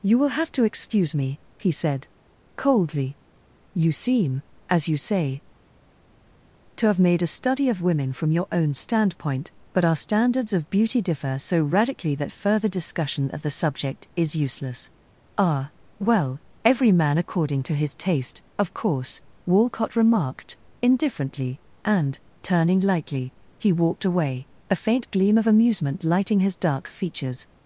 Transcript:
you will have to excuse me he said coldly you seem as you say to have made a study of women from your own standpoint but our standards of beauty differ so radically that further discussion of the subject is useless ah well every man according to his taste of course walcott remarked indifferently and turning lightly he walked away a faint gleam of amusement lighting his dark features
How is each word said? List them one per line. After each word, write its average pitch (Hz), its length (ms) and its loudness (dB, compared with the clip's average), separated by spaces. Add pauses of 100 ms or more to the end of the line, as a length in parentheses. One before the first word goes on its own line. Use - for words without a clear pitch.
you 208 140 4
will 277 220 0
have 339 140 -4
to 254 100 0
excuse 208 500 0
me 139 280 -4 (160)
he 180 140 0
said 139 360 -2 (480)
coldly 156 640 0 (560)
you 165 180 2
seem 151 500 0 (280)
as 170 180 2
you 156 80 0
say 147 460 -2 (1300)
to 226 100 0
have 202 120 2
made 175 220 4
a 170 160 0
study 262 320 0
of 190 140 -2
women 147 320 0
from 156 180 0
your 170 180 0
own 160 220 0
standpoint 165 800 -2 (220)
but 175 100 2
our 165 120 4
standards 233 580 0
of 160 160 -2
beauty 220 320 2
differ 139 360 -2
so 170 220 0
radically 165 540 0
that 143 180 -4
further 214 360 0
discussion 151 640 -2
of 156 120 -8
the 151 80 -2
subject 139 680 -4
is 160 180 -2
useless 135 560 -6 (460)
ah 147 360 0 (260)
well 180 420 0 (240)
every 240 280 4
man 156 260 4
according 147 460 -2
to 156 100 -4
his 147 200 -2
taste - 460 -4 (180)
of 202 140 -2
course 139 480 -4 (240)
walcott 220 520 0
remarked 220 600 0 (240)
indifferently 143 800 0 (240)
and 160 360 0 (220)
turning 180 380 2
lightly 151 540 -2 (240)
he 202 140 2
walked 170 340 0
away 147 400 -2 (240)
a - 60 2
faint 240 340 -2
gleam 202 260 2
of 220 100 2
amusement 214 580 2
lighting 196 360 2
his 190 160 0
dark 143 320 -2
features 139 600 -6 (180)